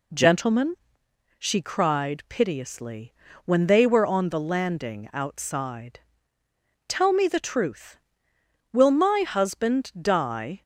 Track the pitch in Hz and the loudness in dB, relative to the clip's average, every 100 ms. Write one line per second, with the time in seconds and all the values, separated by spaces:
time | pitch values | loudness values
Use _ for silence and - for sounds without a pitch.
0 | _ 151 165 170 233 220 294 359 _ _ | _ 4 4 4 2 2 0 -6 _ _
1 | _ _ _ _ - 202 - - 170 147 | _ _ _ _ -4 -4 -4 0 0 0
2 | 143 147 - - 208 139 123 - 117 110 | -2 -8 -12 -8 -6 -6 -10 -12 -12 -12
3 | 117 _ - - - 175 175 208 240 233 | -16 _ -20 -16 0 2 6 6 6 4
4 | 208 190 180 160 156 180 180 165 120 104 | 2 0 0 -2 -2 -2 -2 -4 -6 -10
5 | 107 139 139 - - 139 131 120 120 - | -10 -8 -8 -8 -8 -6 -6 -10 -16 -20
6 | _ _ _ _ _ _ _ _ - - | _ _ _ _ _ _ _ _ -12 0
7 | 381 381 370 339 - 254 170 - - - | 2 2 0 -2 -4 -4 -4 -6 -20 -20
8 | _ _ _ _ _ _ _ 233 269 277 | _ _ _ _ _ _ _ 4 4 6
9 | 381 415 370 202 190 - 226 262 - 180 | 2 2 -2 0 -2 -2 -2 -2 -4 -4
10 | 180 180 131 113 110 196 | 0 0 0 -6 -8 -10